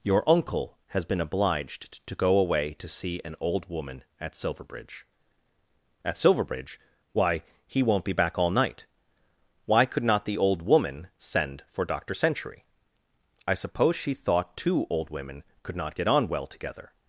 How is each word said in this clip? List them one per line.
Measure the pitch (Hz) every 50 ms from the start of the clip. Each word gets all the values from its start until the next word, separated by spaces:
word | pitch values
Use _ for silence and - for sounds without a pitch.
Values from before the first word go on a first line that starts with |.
| _
"Your | 98 95 98 -
uncle | - 165 175 - - 98 78 65 - _ _ _
has | _ - 98 82
been | - 101 87
obliged | 82 78 - 95 101 92 82 73 73 67 - - - - - - _
to | - 95
go | - 95 92 95
away | 98 95 85 82 76 73 76 73
to | _ -
see | 82 - - - 90 87 87 -
an | 82 80 _
old | 76 87 87 98 - -
woman | 85 80 76 67 65 67 _ _ _ _
at | 80 80 -
Silverbridge." | - - 85 73 - 69 - - 58 57 - - - - _ _ _ _ _ _ _ _ _ _ _ _ _ _ _ _ _ _ _ -
"At | 87 85
Silverbridge! | - - 175 190 135 92 - 67 64 69 - - - _ _ _ _ _ _
why, | _ 107 92 87 85 82 _ _ _ _ _
he | _ - 131 131
won't | 113 104 95 -
be | 101 90
back | 87 87 85 - -
all | 90 87
night. | 90 120 131 - - - - _ _ _ _ _ _ _ _ _ _ _ _ _ _ _ _
Why | - 107 113 127
could | 127 - - 120
not | 117 107 104 -
the | - 101 -
old | 98 98 98 85 82
woman | 95 147 156 104 73 67 71 90 - _ _
send | - - - 92 78 69 69 71 -
for | _ _ - 90
Doctor | 80 78 71 - - 95
Century?" | - - 160 151 - - - - - _ _ _ _ _ _ _ _ _ _ _ _ _ _ _ _ _
"I | - 95
suppose | - - - _ - 127 160 170
she | - - 131 -
thought | - _ - 90 87 95 _ _
two | - - 175 185 147 - -
old | 85 80 80 78
women | 78 71 67 67 69 71 - _ _ _
could | _ - 82
not | 87 80 76 -
get | - 87
on | 107 127 151 120 85
well | 80 71 69
together." | - - - - 69 - - - - _ _ _